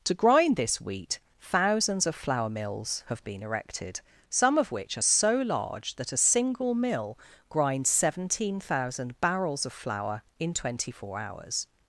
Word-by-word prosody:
To 185 - +2
grind 265 - +6
this 115 - 0
wheat, 95 -4 -5 0.2
thousands 195 0 +2
of 165 - -2
flour 120 -7 -2
mills 110 0 -5
have 120 -1 -7
been 100 -1 -10
erected, 110 -4 -7 0.3
some 255 +4 +4
of 300 - +2
which - - -6
are - - -1
so 215 +3 +6
large 255 - -4
that - - -7
a - - -6
single 250 0 +4
mill 235 - -2 0.3
grinds 135 -4 +2
seventeen 185 +4 +1
thousand 125 -3 -4
barrels 175 -6 0
of 130 - -9
flour 105 +1 -6 0.2
in 165 +1 -3
twenty 120 -4 -3
four 100 -4 -10
hours. - - -5
155 Hz, 155 wpm, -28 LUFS, -, 0.3 s, grind